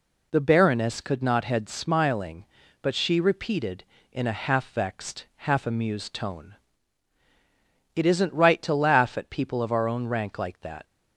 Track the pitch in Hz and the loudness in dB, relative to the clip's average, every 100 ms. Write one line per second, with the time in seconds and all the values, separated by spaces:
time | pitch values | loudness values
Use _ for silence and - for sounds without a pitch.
0 | _ _ _ 156 143 160 185 117 113 - | _ _ _ 0 6 6 6 4 -2 -4
1 | - 135 127 120 113 120 107 - - 160 | -4 -2 0 0 0 -4 -4 -8 -2 0
2 | 151 113 87 82 - _ _ _ 139 - | 2 0 -6 -12 -20 _ _ _ -4 -2
3 | - 170 180 190 - 196 107 92 _ _ | 0 2 2 0 -4 -4 -4 -8 _ _
4 | _ 127 120 104 - 135 - - 95 - | _ -4 -4 -4 0 0 0 -4 -4 -6
5 | - - - _ - 139 - 117 113 104 | -14 -14 -20 _ -2 -2 -2 -4 -4 -6
6 | - - 104 85 82 101 _ _ _ _ | -8 -8 -8 -8 -16 -20 _ _ _ _
7 | _ _ _ _ _ _ _ _ _ - | _ _ _ _ _ _ _ _ _ 0
8 | 165 180 185 139 170 165 - 147 147 139 | 0 2 0 4 4 4 0 0 4 4
9 | 123 - - - 135 123 113 117 113 120 | 4 -2 -8 -6 -4 -4 -2 0 0 -4
10 | 120 117 104 - 92 - 82 78 - _ | -4 -4 -4 -6 -8 -8 -14 -14 -18 _
11 | _ | _